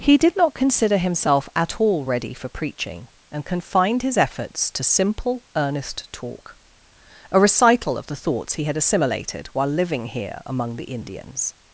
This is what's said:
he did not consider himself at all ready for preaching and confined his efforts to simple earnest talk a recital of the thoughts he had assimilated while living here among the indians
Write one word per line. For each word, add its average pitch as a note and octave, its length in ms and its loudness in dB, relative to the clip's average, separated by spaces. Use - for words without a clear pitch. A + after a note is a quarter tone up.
he C#4+ 160 6
did D#4+ 180 4
not E4+ 200 2
consider A3+ 420 2
himself E3+ 580 2
at E3 240 -2
all F#3+ 260 2
ready B2 280 -2
for - 160 -10
preaching - 640 -8
and D3 140 -6
confined F#3 580 0
his B3+ 140 0
efforts - 540 0
to - 120 -8
simple G#3+ 640 0
earnest C#3+ 540 -4
talk - 460 -12
a F#3+ 100 4
recital G#3 580 4
of - 80 -8
the D3 100 -6
thoughts A#2+ 380 -2
he D3+ 100 -4
had D3+ 140 -2
assimilated C#3+ 720 0
while C#3 200 -2
living D3+ 380 -2
here A2+ 400 -8
among A#2+ 320 -4
the - 120 -12
indians - 640 -8